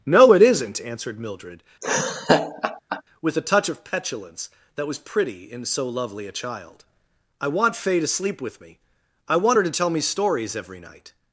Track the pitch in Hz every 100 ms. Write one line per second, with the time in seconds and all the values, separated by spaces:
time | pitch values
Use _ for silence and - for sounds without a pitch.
0 | - 180 262 185 233 226 110 104 117 117
1 | 127 107 113 95 90 87 _ _ - -
2 | - - - 160 - - - - _ -
3 | _ _ 160 156 - 202 - 147 - 185
4 | - 117 90 82 - _ _ - 147 143
5 | - 214 160 92 95 120 117 - 127 120
6 | 120 101 101 - 123 113 82 - _ _
7 | _ _ _ _ 143 165 226 214 196 180
8 | 151 - 196 170 123 - 82 82 _ _
9 | _ _ - 160 214 240 175 - 175 165
10 | - - 202 143 110 107 90 92 82 76
11 | - _ _